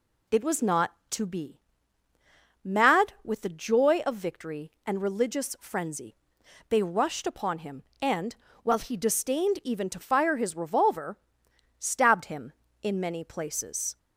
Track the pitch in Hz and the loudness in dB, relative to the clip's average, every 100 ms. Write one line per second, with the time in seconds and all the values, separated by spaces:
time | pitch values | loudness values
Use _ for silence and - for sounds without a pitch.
0 | _ _ _ 220 277 320 214 170 - _ | _ _ _ 0 2 0 2 2 0 _
1 | _ - 202 180 139 - _ _ _ _ | _ -6 -6 -6 -10 -16 _ _ _ _
2 | _ _ _ _ _ _ 190 202 240 330 | _ _ _ _ _ _ -4 4 6 6
3 | 415 - - 254 202 160 - 226 277 339 | 4 -2 -8 -6 -6 -8 2 6 6 4
4 | - 220 180 _ 160 151 156 _ - 196 | 0 -2 -6 _ -10 -8 -10 _ -6 -2
5 | 196 196 247 285 262 - - 202 165 147 | -2 0 0 0 -6 -10 -6 -6 -4 -8
6 | 117 _ _ _ _ - _ 220 180 180 | -14 _ _ _ _ -20 _ 0 2 0
7 | 311 - 359 - 196 165 156 135 _ _ | 0 -2 -6 -4 -4 -4 -8 -14 _ _
8 | 269 185 208 - _ _ 226 226 - 220 | -2 0 -4 -10 _ _ 0 0 -2 -2
9 | 220 - - 277 381 392 - 208 190 175 | 0 0 -2 0 0 -2 -4 -4 -4 -6
10 | - 262 320 277 208 160 160 220 427 170 | 0 2 2 0 -4 -4 -2 4 4 2
11 | 147 208 _ _ _ _ _ _ - - | -10 -14 _ _ _ _ _ _ -8 2
12 | 240 208 - 151 123 _ _ _ 208 196 | 4 4 0 -10 -12 _ _ _ -4 -2
13 | 180 170 165 - 151 - 92 - - - | -2 -6 -8 -8 -6 -6 -6 -6 -6 -8
14 | _ | _